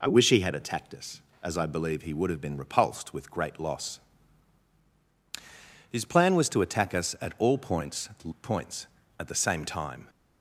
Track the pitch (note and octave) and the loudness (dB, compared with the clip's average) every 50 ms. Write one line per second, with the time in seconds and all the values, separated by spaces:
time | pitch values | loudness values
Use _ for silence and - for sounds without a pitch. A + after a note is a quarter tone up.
0 | - - F#2+ A#2+ - - C3+ G#2 F2+ F2+ C#2+ D2 - - - D2+ - _ - - | 0 8 8 8 8 8 6 6 4 2 -2 -4 -4 -4 -6 -6 -6 _ -16 -16
1 | - - - - - _ _ _ - E2+ D#2+ F2 E2 D#2 D2 D#2+ D#2+ D#2+ D#2 D2 | -14 -16 -16 -16 -20 _ _ _ -8 -4 -2 -2 -2 -2 -2 -2 -2 -2 -2 -4
2 | D2 E2 D2+ D2+ F#2 F2+ E2+ D2 D2 D2 C#2+ C#2 C2+ - - A#2+ A2+ B1 - - | -4 -6 -2 -2 -2 -2 -2 -4 -6 -8 -6 -8 -8 0 2 2 2 2 0 -10
3 | - - - D2 - - - F2 E2 D2+ - - D#2+ D#2 C#2+ - - - - - | -12 -10 -10 -12 -12 -8 -4 -4 -4 -4 -4 -6 -4 -4 -4 -4 -8 -10 -10 -12
4 | _ _ _ _ _ _ _ _ _ _ _ _ _ _ _ _ _ _ _ _ | _ _ _ _ _ _ _ _ _ _ _ _ _ _ _ _ _ _ _ _
5 | _ _ _ _ _ _ - - - - - - - - - - - _ - A#2+ | _ _ _ _ _ _ -14 -14 -14 -20 -20 -20 -20 -20 -20 -20 -16 _ -6 -6
6 | A2 - - E3+ F3 F#3+ F#3+ E3+ D3 - - A#2+ F#2+ - - A2 G2+ F2+ - F2+ | -6 2 4 4 6 6 4 4 2 4 2 2 2 2 2 0 0 2 0 -2
7 | E2+ - - - - F#2 - - A2 A#2+ C#3 C3 - - F#2 E2 D2 C#2 - - | -2 -2 -6 -6 -8 -8 -2 2 2 2 2 2 0 -2 -2 -2 -2 -4 -8 -10
8 | - - - - - D#2+ D#2 _ - - A2 E2+ - - - - - - _ _ | -10 -10 -16 -12 -12 -12 -12 _ -4 -4 -4 -4 -4 -8 -12 -12 -12 -14 _ _
9 | _ _ _ - - - - - - - F2+ D#2+ D2+ - - E2+ D2+ C#2 B1 A#1+ | _ _ _ -12 -10 -6 -2 0 0 2 0 0 -2 -4 -6 -6 -6 -6 -8 -12
10 | - - _ _ _ _ _ _ | -16 -20 _ _ _ _ _ _